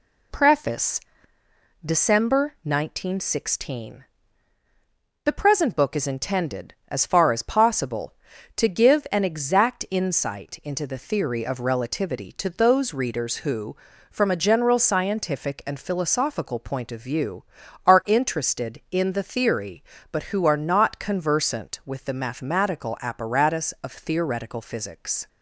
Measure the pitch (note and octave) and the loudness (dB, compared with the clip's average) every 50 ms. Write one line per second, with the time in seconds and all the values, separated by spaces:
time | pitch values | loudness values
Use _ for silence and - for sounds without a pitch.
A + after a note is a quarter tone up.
0 | _ _ _ _ _ _ - - C#4+ C#4+ D4+ - - - A#2 - - - - - | _ _ _ _ _ _ -2 4 6 6 6 6 2 -6 -4 -4 -4 -6 -6 -8
1 | _ _ _ _ _ _ _ _ _ _ _ _ _ _ _ _ E3+ D3+ D#3+ - | _ _ _ _ _ _ _ _ _ _ _ _ _ _ _ _ -6 -4 -2 0
2 | - - G#3+ G#3+ A3+ A#3 C4+ C4+ C#4+ D4+ _ _ _ D3+ D3 D3 D#3 - _ - | 2 2 4 2 4 2 2 2 2 0 _ _ _ -2 0 0 0 -2 _ -8
3 | - F3+ F#3 G3 - - - C#3+ _ - - - - - C3+ A#2+ A2+ G#2+ - - | -6 -4 -4 -4 -4 -4 -4 -4 _ -4 -6 -6 -6 -8 -8 -8 -8 -10 -14 -18
4 | - _ _ _ _ _ _ _ _ _ _ _ _ _ _ _ _ _ _ _ | -20 _ _ _ _ _ _ _ _ _ _ _ _ _ _ _ _ _ _ _
5 | _ _ _ _ _ - - - - G4+ G#4+ - F4 A#3+ D3+ - C#3+ C3+ - D#3 | _ _ _ _ _ -4 -4 2 4 4 4 6 2 0 2 2 0 2 2 -4
6 | - D3 C3+ C3+ - - G3+ F#3+ F3 C#3+ G#2+ F#2 F2 - - _ _ _ - C#3 | -2 -2 -4 -4 -4 -2 -2 -2 0 -2 -4 -8 -10 -14 -20 _ _ _ -4 -4
7 | - - - F3 E3 C#3 A#2 A#2 - - - G#3+ A3+ A#3 A3+ - - C3 A#2+ G#2+ | -2 4 4 6 6 6 4 0 -4 -2 4 4 4 4 4 0 -4 -4 -4 -6
8 | D#2+ - _ _ _ _ - - - _ _ - - G#3+ F3 G#3 A3+ B3+ D4 D4+ | -6 -8 _ _ _ _ -20 -20 -20 _ _ 0 0 0 4 6 6 6 6 6
9 | - - - G#3 G3 F3+ D#3+ D#3 C#3 C3+ F3 F#3+ A3 B3+ - _ - _ F#3+ F#3 | 2 -2 -2 0 0 -2 -2 -6 -4 2 4 4 4 2 0 _ -8 _ -2 0
10 | F#3 F#3 F3 - - A#2 G2+ G2+ F2+ - - - _ D3 C#3+ B2+ D3+ C3 C3+ B2+ | 0 0 -2 -2 -2 -4 -6 -8 -12 -14 -16 -12 _ -8 -6 -6 -4 -6 -6 -10
11 | - - G#3+ G#3 F3 B2+ A#2+ A#2 A2+ - C3+ B2 A#2+ B2+ C3 B2+ A#2+ - - - | -6 -4 -2 0 0 0 -2 -2 -2 -4 -4 -2 0 0 0 0 0 -4 -4 -4
12 | G3 E3+ C#3 A2 G2+ F2+ - - - F#3 E3+ - A3+ A#3 B3+ C4+ C4+ - - C3+ | -4 -4 -4 -8 -8 -14 -12 -6 -6 -6 0 4 4 4 6 4 2 -4 -4 -4
13 | B2+ A#2+ A2 A#2+ A#2 A#2 - - - D#3 B2 A2 G#2 A#2 C#3+ _ _ - - - | -4 -2 -2 -4 -4 -4 -6 -4 -4 -4 -2 -2 -4 -8 -10 _ _ -20 -20 -20
14 | - _ _ - G#3 G3 F#3 E3 D3+ G3+ A3 A#3 A#3+ A#3+ A#3+ A#3+ - - G3+ F#3 | -20 _ _ 0 0 0 0 0 2 2 2 4 4 4 4 4 2 0 0 0
15 | F#3 G3 G#3 A3 - - D3 - - C#3+ C#3 - - C#3 C#3+ C3+ - - F3+ F3 | 0 0 -2 -4 -2 -4 -6 -4 -4 -6 -6 -6 -8 -8 -8 -8 -4 -4 -2 -2
16 | F3+ - - B3 C4 D4+ - - - - B2 A2+ _ - C#3+ C3 A#2+ - A#2 A2 | 0 0 0 0 0 -2 -2 -6 -6 -4 -6 -8 _ -6 -6 -6 -6 -8 -10 -10
17 | A2+ B2+ C#3+ D#3+ C3+ G#2 F#2 F#2 _ _ _ - - - - - _ - F#3 F#3 | -6 -4 -2 -2 -2 -2 -4 -10 _ _ _ -20 -20 -20 -20 0 _ 6 6 6
18 | - - G#3+ A#3+ C4 - - D#3 C3 - - - A#2+ A2+ A#2 - _ _ - F#3 | 6 2 2 2 2 0 -4 -4 -4 -4 -4 -4 -6 -6 -8 -14 _ _ -2 0
19 | F#3 F#3+ F3+ G3 F#3+ - - B3+ B3+ A#3 D#3 G#2+ G2+ G2+ F2 - _ _ - - | 0 0 -2 -4 -6 -4 -4 0 2 2 2 0 -2 -8 -12 -14 _ _ -20 -20
20 | - _ - D#3 - - - G3 F3 D#3 D3+ D3 D3+ D#3+ F3 G3+ A3 - - _ | -18 _ -6 -6 -4 -2 -2 2 4 4 4 2 2 2 4 4 4 2 0 _
21 | - - G3+ F#3+ D3+ D#3 D3 D#3 - - - A2+ F2+ - - - _ C3+ C3+ C3+ | -4 -2 -2 0 2 2 2 2 0 -2 -4 -6 -8 -10 -14 -14 _ -10 -10 -8
22 | _ - B2+ C3 C3+ A#2+ A2+ - B2+ C3+ E3 F#3 G3+ G3 E3+ - - A#2 A2+ - | _ -6 -6 -4 -4 -6 -6 -8 -6 -2 0 0 0 0 -2 -6 -6 -6 -6 -4
23 | B2+ B2 A#2 - A#2 A2+ A#2+ C3+ D3 D#3 D#3+ D#3+ D#3+ - - _ - B2+ - - | -6 -8 -6 -6 -6 -2 2 4 4 4 2 0 -4 -6 -8 _ -12 -12 -12 -10
24 | _ - D#3+ E3 E3+ D3 A#2+ A#2 A#2+ - - A#2 - - - A2+ G#2 F#2+ E2 _ | _ -4 -2 -2 -2 -2 -4 -4 -6 -8 -10 -10 -8 -8 -8 -8 -8 -10 -14 _
25 | _ - - - - _ _ _ | _ -8 -8 -8 -8 _ _ _